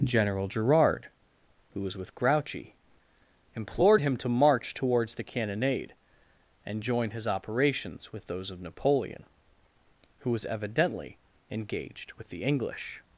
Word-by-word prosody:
General 105 -7 +2
Gerard, 135 +10 +4 0.7
who 100 - -6
was 95 -1 -4
with 95 -2 -11
Grouchy, 140 +4 0 0.8
implored 185 - +5
him 140 -2 +1
to 125 - -4
march 130 +1 +4
towards 120 -3 +1
the - - -7
cannonade, 120 +3 -2 0.7
and 110 +1 -5
join 120 -1 0
his 115 0 -5
operations 110 - -1
with - - -12
those 95 +2 -6
of 90 -1 -10
Napoleon, 130 - -1 0.9
who 125 - -3
was 115 -2 0
evidently 105 -1 -2 0.3
engaged 110 0 -7
with - - -17
the - - -9
English. 140 -3 -2
115 Hz, 130 wpm, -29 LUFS, 105-135 Hz, 0.9 s, implored